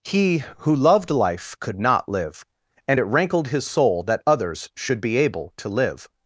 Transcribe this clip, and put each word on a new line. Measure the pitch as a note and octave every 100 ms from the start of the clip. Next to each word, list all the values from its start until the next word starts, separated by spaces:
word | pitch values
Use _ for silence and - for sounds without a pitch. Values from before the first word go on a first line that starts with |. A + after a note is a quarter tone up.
He, | - G3 F#3+ E3 - -
who | D3+
loved | D3 D3 G#3 F3+
life, | C#3+ F#2+ F2 - -
could | - F#2+
not | A#2+ A#2 -
live, | G2 D#2+ - - _ _ _ -
and | C3+
it |
rankled | G2+ C3+ F3 F3 C3+
his | C#3+
soul | - - B2+ F2
that | F2+ A2+ -
others | D3+ F2+ D#2+ - -
should | - A#2+
be | A2+ A#2
able | D3 F2 D2 -
to | G#2
live. | G#2+ A#2 C#2 - _